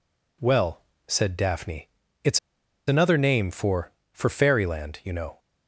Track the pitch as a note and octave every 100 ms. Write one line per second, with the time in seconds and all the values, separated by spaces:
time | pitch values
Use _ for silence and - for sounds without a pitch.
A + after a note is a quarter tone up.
0 | _ _ _ _ A#2+ C3 F2 - _ _
1 | - - G#2 F2+ F#2+ F2 - D#2 - _
2 | _ _ C#3+ - _ _ _ _ - C#3+
3 | F3 D#3+ C#3 B2+ F#2+ - G#2 F2+ - _
4 | _ - B2+ - C#3+ B2+ F2+ D#2 D2 -
5 | G2 F2 D#2+ - _ _